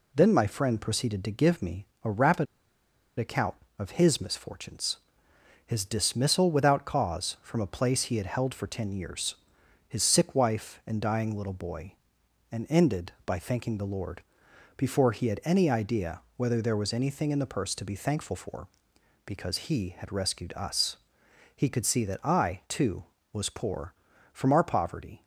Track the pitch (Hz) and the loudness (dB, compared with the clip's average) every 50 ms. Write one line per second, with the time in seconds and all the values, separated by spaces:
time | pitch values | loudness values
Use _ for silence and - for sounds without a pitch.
0 | _ _ _ 135 175 226 202 135 107 104 - - 143 131 113 107 - - 107 - | _ _ _ 6 6 8 8 6 4 4 2 0 2 2 2 0 -2 -2 -2 -2
1 | - 117 104 95 92 107 104 - 143 165 170 - - 87 87 98 104 _ _ _ | -2 -2 -2 -2 -4 -6 0 4 4 4 4 2 -4 -6 -6 -8 -10 _ _ _
2 | - 113 101 104 135 151 180 - 147 - _ _ _ _ _ _ _ _ _ _ | -6 -4 2 4 4 4 4 4 0 -6 _ _ _ _ _ _ _ _ _ _
3 | _ _ _ - 113 - - - 113 98 - _ - _ _ - 104 - - - | _ _ _ -6 -6 -2 -2 -2 -2 -2 -4 _ -20 _ _ -10 -8 -6 2 4
4 | 175 170 131 - 101 95 - - - - 98 - - - - - - - - - | 4 4 4 2 -4 -8 -8 -8 -8 -14 -12 -12 -14 -16 -10 -6 -6 -6 -6 -8
5 | _ _ _ _ _ _ _ _ _ - - _ _ - 120 107 98 - 117 107 | _ _ _ _ _ _ _ _ _ -20 -20 _ _ -4 -4 -4 -2 -2 -2 0
6 | - - - 117 131 147 - - 185 180 151 143 139 143 139 139 - - - 143 | 0 0 0 2 2 2 4 4 4 4 4 6 6 6 4 4 0 -2 0 0
7 | 110 90 82 82 - - - _ _ - - 117 104 90 - - 131 123 131 - | 0 0 -2 -4 -6 -8 -8 _ _ -6 -4 -4 -4 -4 -2 -2 0 0 2 0
8 | - - 120 110 95 95 - - 131 131 - - 104 95 - - 113 101 98 98 | 0 -2 -2 -2 -2 -2 -2 -2 -2 -2 -4 -6 -8 -8 -6 -6 -6 -4 -4 -6
9 | 85 80 - - - - - _ _ _ _ _ _ _ _ _ _ _ - 110 | -8 -8 -8 -6 -6 -8 -8 _ _ _ _ _ _ _ _ _ _ _ -4 -2
10 | - - - - 165 - - 135 127 113 110 107 - - - - _ - 110 107 | 2 4 4 4 2 2 2 2 4 4 2 -2 -6 -10 -20 -18 _ -6 -4 -2
11 | 101 107 110 110 110 110 107 101 101 98 95 92 90 87 82 78 80 98 - _ | -2 0 0 0 -2 -2 -4 -4 -6 -6 -6 -6 -8 -8 -8 -8 -10 -14 -18 _
12 | _ _ _ _ _ _ _ _ _ _ - 113 113 - 143 170 175 135 104 90 | _ _ _ _ _ _ _ _ _ _ -8 -8 -4 2 4 6 6 6 4 0
13 | 87 90 - _ _ - 92 87 - - 123 120 - 120 110 98 101 98 101 98 | -4 -8 -16 _ _ -4 -4 -4 -2 -4 -4 -4 -2 -4 -4 -4 -4 -4 -4 -6
14 | 90 85 - - _ _ _ _ _ _ - - - _ _ - 135 127 - 147 | -6 -8 -10 -12 _ _ _ _ _ _ -20 -20 -20 _ _ -4 -2 0 4 4
15 | 135 120 107 - 123 113 101 - - 156 180 196 185 151 123 113 107 - 117 107 | 4 4 4 2 0 -2 -2 -2 0 2 4 4 4 4 2 0 0 0 -2 -2
16 | 90 82 80 - _ _ _ - 123 120 120 117 110 117 110 104 104 101 113 117 | -2 -4 -6 -10 _ _ _ -4 0 0 0 0 0 0 0 0 0 -2 -2 -2
17 | 131 139 143 - 156 147 147 143 135 - - 101 92 - - - 101 95 101 - | -2 -2 -2 -2 -2 -2 0 0 -2 -2 -4 -4 -4 -4 -6 -6 -6 -8 -8 -4
18 | - 143 147 156 - - 98 - - - - - - - _ _ _ _ _ _ | -2 -2 -2 -2 -4 -6 -8 -8 -8 -12 -12 -12 -14 -16 _ _ _ _ _ _
19 | _ _ _ _ _ - 101 - - 90 90 - - - 160 120 95 87 - - | _ _ _ _ _ -10 -10 -6 -6 -6 -6 -6 -4 -2 -2 -2 -2 -4 -8 -12
20 | - - 95 98 95 - - - 92 85 - - 98 - - - - - - _ | -12 -6 -4 -2 -2 -2 -4 -6 -10 -12 -8 -8 -8 -6 -2 -2 -2 -2 -4 _
21 | _ _ _ _ _ _ _ - - _ _ - 147 127 - 127 104 - - 127 | _ _ _ _ _ _ _ -20 -20 _ _ -2 -2 0 0 -2 -2 0 0 0
22 | 110 95 95 - - 135 175 185 110 87 90 - _ _ - - 151 107 87 90 | 0 0 -4 -4 0 2 2 2 2 0 -2 -6 _ _ -2 0 0 0 0 -4
23 | - _ _ _ _ _ - 107 101 - _ - - 104 90 71 73 - _ _ | -10 _ _ _ _ _ -8 -6 -6 -6 _ -6 -6 -4 -4 -6 -8 -12 _ _
24 | _ _ _ _ _ _ _ - - 135 143 165 180 - - 104 85 87 - 82 | _ _ _ _ _ _ _ 0 2 6 6 6 4 4 2 0 0 -2 -6 -12
25 | 78 - - - _ | -14 -14 -18 -18 _